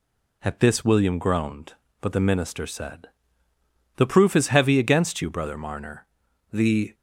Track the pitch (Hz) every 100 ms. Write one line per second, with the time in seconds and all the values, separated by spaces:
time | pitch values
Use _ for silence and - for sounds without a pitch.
0 | _ _ _ _ 101 - 120 - 110 107
1 | 98 90 95 90 73 71 76 _ _ _
2 | 101 95 98 95 82 - 78 - 73 76
3 | - _ _ _ _ _ _ _ _ -
4 | 131 185 196 170 135 143 135 139 117 147
5 | 170 - 82 82 76 73 76 73 73 76
6 | _ _ _ _ _ 107 110 110 101 _